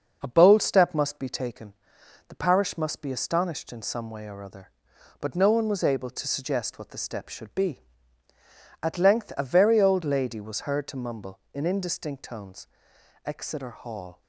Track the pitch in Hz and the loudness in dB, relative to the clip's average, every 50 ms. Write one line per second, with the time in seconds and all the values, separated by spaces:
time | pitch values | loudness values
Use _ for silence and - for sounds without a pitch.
0 | _ _ _ _ - 127 _ 165 170 196 208 214 - - - 196 175 - - 151 | _ _ _ _ -12 2 _ 10 10 10 10 8 6 4 4 4 4 6 4 0
1 | 147 - - _ 135 123 - - 135 123 - - 113 104 - _ _ _ _ _ | 0 0 -2 _ -8 -8 -6 -6 -6 -6 -6 -10 -16 -16 -16 _ _ _ _ _
2 | - - - - _ _ - _ - 180 180 196 202 - - - 156 151 - _ | -20 -20 -20 -20 _ _ -10 _ 2 4 4 4 2 0 -2 -4 -4 -4 -4 _
3 | - 139 131 - - - 170 170 185 180 147 - - - 123 113 107 - - 123 | -6 -6 -6 -6 -4 0 0 0 0 0 -4 -8 -10 -12 -14 -10 -8 -6 -6 -6
4 | 113 113 110 107 107 104 101 101 101 98 - 98 92 _ _ _ _ _ _ _ | -6 -6 -8 -8 -8 -8 -8 -10 -10 -12 -12 -16 -18 _ _ _ _ _ _ _
5 | - - _ _ - 143 - 175 185 208 220 233 226 214 208 190 180 151 135 131 | -20 -20 _ _ -6 -4 0 2 4 4 4 4 2 0 0 2 2 2 2 0
6 | 131 123 - - - - - - 127 - 143 123 113 - - - 110 _ - 117 | -2 -6 -8 -8 -6 -6 -6 -6 -4 -2 -2 -2 -2 -4 -10 -12 -14 _ -10 -10
7 | - - - 101 - - - - 117 104 _ 185 196 180 131 _ _ _ _ _ | -8 -6 -6 -8 -8 -8 -14 -14 -14 -6 _ -2 -2 -2 -2 _ _ _ _ _
8 | _ _ _ _ _ _ _ _ _ _ - - - - - _ - 165 - 175 | _ _ _ _ _ _ _ _ _ _ -20 -20 -20 -20 -16 _ -6 -6 -2 4
9 | 180 196 214 233 - - - - 139 123 160 180 202 220 226 220 196 196 190 185 | 4 4 4 4 -2 -8 -8 -8 -6 2 4 4 6 6 6 4 4 4 4 2
10 | 170 147 143 139 131 120 117 110 101 110 104 - - 147 143 147 143 - - 135 | 0 0 0 0 0 -2 -4 -8 -8 -8 -10 -8 -4 -4 -4 -4 -4 -6 -8 -6
11 | 123 123 117 110 95 98 95 _ _ _ - 139 147 175 190 202 180 175 - - | -6 -6 -6 -8 -10 -12 -14 _ _ _ -8 -4 -2 -2 -2 -2 -4 -6 -8 -6
12 | - 156 139 135 - - 120 107 101 95 92 - - _ _ _ _ _ _ _ | -6 -8 -8 -8 -10 -12 -10 -10 -10 -12 -14 -18 -20 _ _ _ _ _ _ _
13 | _ _ _ _ _ 147 147 - - - - 139 135 120 117 - - 120 110 104 | _ _ _ _ _ -10 -10 -8 -10 -8 -8 -8 -8 -10 -12 -12 -12 -10 -8 -8
14 | 90 90 90 _ _ | -10 -12 -14 _ _